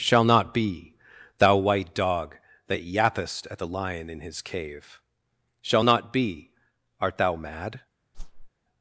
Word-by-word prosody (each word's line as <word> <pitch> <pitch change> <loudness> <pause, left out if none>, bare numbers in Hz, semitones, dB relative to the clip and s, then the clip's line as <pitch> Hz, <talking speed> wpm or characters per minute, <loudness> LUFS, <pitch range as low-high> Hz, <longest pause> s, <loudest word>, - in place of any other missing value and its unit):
"Shall 120 -1 +6
not 115 -2 +5
be! 105 - -3 0.4
thou 100 0 +7
white 95 -3 0
dog, 90 -3 -2 0.3
that - - -3
yappest 105 +6 -1
at - - -12
the - - -6
lion 90 -3 -6
in 80 -2 -13
his - - -9
cave; 75 -1 -11 0.6
shall 110 - +3
not 120 0 +4
be! 110 - -3 0.5
art - - -2
thou 90 -2 +2
mad? 80 -1 -10
95 Hz, 135 wpm, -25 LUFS, 85-110 Hz, 0.6 s, thou